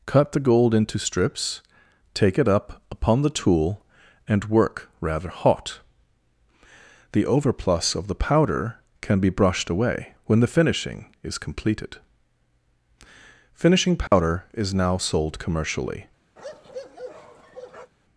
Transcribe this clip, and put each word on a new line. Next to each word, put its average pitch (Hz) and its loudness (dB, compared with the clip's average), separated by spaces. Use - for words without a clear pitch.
Cut 143 2
the 156 -2
gold 120 4
into 110 0
strips, - -4
take 101 2
it 131 2
up - -2
upon 117 0
the 147 0
tool, 90 0
and 101 0
work 107 0
rather 80 -4
hot. - 0
The 104 2
overplus 107 0
of 92 -6
the 92 -4
powder 113 0
can 101 0
be 95 4
brushed 92 0
away 101 -4
when 110 4
the 120 4
finishing - -2
is - -8
completed. - -6
Finishing 180 2
powder 85 0
is 98 -4
now 92 0
sold 78 -4
commercially. 76 -6